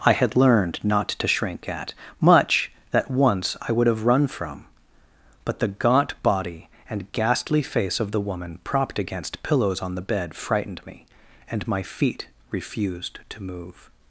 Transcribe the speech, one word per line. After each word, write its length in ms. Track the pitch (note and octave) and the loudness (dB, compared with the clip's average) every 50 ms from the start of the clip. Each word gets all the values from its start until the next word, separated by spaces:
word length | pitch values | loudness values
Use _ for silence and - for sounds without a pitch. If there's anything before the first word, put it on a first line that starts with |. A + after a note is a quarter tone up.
| - | 4
I 100 | A#2+ A2 | 4 4
had 220 | - C3 A2 - | 4 2 2 4
learned 440 | B2 C3+ C3 A#2+ G#2+ F#2 E2+ - - - | 6 6 6 6 6 4 2 -2 -2 0
not 260 | G#2 G#2 G#2 G#2 - | 2 2 2 0 -2
to 180 | - - - | -6 -4 -2
shrink 420 | G2 - - A#2 F#2+ F2 - - - | -2 -2 -2 -2 -6 -6 -8 -8 -8
at 240 | F2 D#2+ - - - - - - - _ | -8 -8 -8 -12 -14 -16 -20 -20 -4 _
much 520 | D3+ E3+ F3+ D3 - - - - - - - _ _ _ | 6 8 8 8 6 4 0 -2 -2 -6 -14 _ _ _
that 200 | - A#2 - - | 0 0 2 2
once 440 | C3 B2+ C#3 B2 G2+ F#2 F2 - - - | 0 4 4 4 4 2 -4 -6 -8 -6
I 100 | - - | -4 -2
would 140 | A2+ A#2 A#2+ | 2 4 4
have 180 | A#2 A2+ A2 G#2+ | 2 2 2 2
run 200 | A#2 B2 C#3 D3 | 4 4 4 2
from, 380 | C3 - - F3 D3+ C#3+ - - - _ _ _ _ _ _ _ _ _ _ _ - _ _ _ | 0 0 -6 -8 -8 -8 -12 -16 -20 _ _ _ _ _ _ _ _ _ _ _ -20 _ _ _
but 140 | - A2 - | -6 -2 -2
the 80 | A#2 | -2
gaunt 540 | G2+ G2 - - A#2+ B2+ C#3 C#3 - - - - | -4 -2 0 2 4 4 4 2 0 -8 0 0
body 460 | A#2+ G2+ F#2+ F#2 F2+ E2+ E2 - _ - - - - | 2 2 2 -2 -6 -10 -12 -16 _ -20 -20 -10 -8
and 220 | A2 G2+ F#2+ - | -8 -8 -8 -6
ghastly 500 | - A2+ A2 A2+ B2 - - - D3+ D3+ | -4 -2 2 2 2 0 0 0 0 0
face 380 | C#3 - - B2 G2+ F#2 - - | 0 0 -2 -2 -2 0 -2 -4
of 120 | A2 G2+ | -4 -2
the 80 | G#2+ G#2 | -2 -2
woman 400 | G2+ G2+ F#2+ F2 F2 F2 E2 - _ | -2 -2 -6 -6 -8 -10 -10 -12 _
propped 340 | - - C#3 C3+ - - | -2 -2 -2 -2 0 -2
against 460 | - F#2+ - F#2+ F2+ D#2+ - - - - | -6 -4 -4 -6 -8 -8 -8 -12 -10 -2
pillows 380 | - D#3 C3+ A2 G2 F#2 - | 0 2 2 2 0 0 -2
on 140 | F#2+ F#2 F#2 | -4 -6 -6
the 60 | F#2 | -6
bed 320 | F#2+ - A2+ G2 F2+ E2 - | -4 -4 -2 -2 -2 -6 -8
frightened 480 | - - - A2 G#2 - - F#2 - - | -12 -4 -2 0 0 0 -4 -10 -12 -12
me, 200 | - - - _ _ _ - - - - - - - | -16 -18 -18 _ _ _ -20 -20 -20 -20 -20 -10 -6
and 180 | A2+ G#2+ - | -6 -4 -2
my 160 | A#2 G#2 F#2+ F#2 | -2 -2 -2 -4
feet 440 | - - - D3 B2+ - - - - _ _ _ _ | -6 -2 0 0 0 0 -4 -14 -18 _ _ _ _
refused 680 | - F#2+ - - - A2+ G#2 F#2+ F2+ F2 F2 - _ - - - | -6 -6 -6 -6 -4 -4 -2 -2 -4 -6 -10 -12 _ -16 -16 -16
to 140 | - A2 G2+ | -14 -10 -10
move. 480 | F#2 F2+ F2 F2 F2+ - - - - _ _ _ _ | -10 -8 -10 -12 -14 -16 -20 -20 -20 _ _ _ _